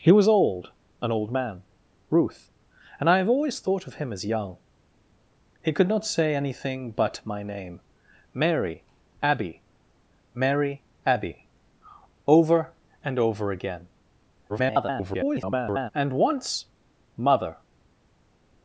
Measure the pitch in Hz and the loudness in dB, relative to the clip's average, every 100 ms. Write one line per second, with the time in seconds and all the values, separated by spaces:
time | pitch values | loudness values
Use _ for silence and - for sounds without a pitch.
0 | 156 208 202 214 139 92 - _ _ _ | 8 8 6 4 2 -2 -12 _ _ _
1 | 117 113 107 131 123 95 - _ _ _ | -4 -2 -2 -4 -4 -10 -18 _ _ _
2 | _ 165 131 - _ _ _ _ - - | _ 2 2 -4 _ _ _ _ -20 -2
3 | 160 185 190 262 302 - - 190 - - | 2 2 2 0 0 -4 -2 -4 -4 -10
4 | 139 98 101 110 101 87 _ _ _ _ | -8 -6 -4 -4 -4 -12 _ _ _ _
5 | _ _ _ _ _ _ - 151 185 214 | _ _ _ _ _ _ -4 0 2 0
6 | - - 156 143 139 127 139 131 127 110 | -2 -2 0 0 -4 -6 -8 -6 -8 -2
7 | - - 110 104 101 101 92 90 _ _ | -2 -2 -10 -8 -8 -10 -10 -16 _ _
8 | _ - _ 123 160 156 92 80 _ _ | _ -20 _ -2 0 0 -2 -6 _ _
9 | _ _ 147 135 92 - _ _ _ _ | _ _ -2 0 -4 -8 _ _ _ _
10 | _ _ _ 120 135 143 143 143 _ _ | _ _ _ -2 0 0 -2 -4 _ _
11 | - 123 92 - _ _ _ _ - - | 0 0 -2 -10 _ _ _ _ -20 -20
12 | _ _ - 160 156 165 156 _ _ _ | _ _ 6 6 6 2 0 _ _ _
13 | 143 123 113 104 101 95 98 87 87 _ | -4 0 0 0 -4 -4 -6 -8 -14 _
14 | _ _ _ _ _ 107 131 - - 131 | _ _ _ _ _ -2 0 0 -2 -6
15 | 95 98 277 294 98 127 117 101 123 147 | -4 -2 -2 -2 -2 -4 -2 -4 -2 -2
16 | 143 131 240 285 - - - _ _ _ | -2 2 0 0 -6 -8 -10 _ _ _
17 | _ - 131 131 87 - _ _ _ _ | _ -2 2 2 0 -10 _ _ _ _
18 | _ _ _ _ _ _ | _ _ _ _ _ _